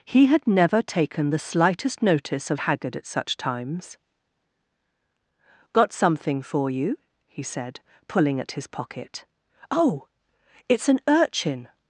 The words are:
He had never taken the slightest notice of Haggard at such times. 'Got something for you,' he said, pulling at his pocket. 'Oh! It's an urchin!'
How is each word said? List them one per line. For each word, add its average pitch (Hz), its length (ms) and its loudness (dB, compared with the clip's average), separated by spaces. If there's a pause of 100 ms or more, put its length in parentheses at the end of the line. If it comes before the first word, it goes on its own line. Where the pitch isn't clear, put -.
He 269 220 6
had 302 180 4
never 190 360 4
taken 151 480 -2
the 147 100 0
slightest 175 600 0
notice 156 500 0
of 143 100 -2
Haggard 139 420 -4
at - 100 -12
such - 300 -6
times. 131 600 -8 (1800)
'Got 226 200 4
something 151 500 0
for 139 260 -4
you,' 135 280 -4 (300)
he - 160 -12
said, 127 380 -10 (260)
pulling 143 340 0
at - 120 -10
his - 140 -10
pocket. - 580 -14 (460)
'Oh! 269 360 0 (640)
It's 247 200 0
an 262 180 4
urchin!' 147 640 0 (200)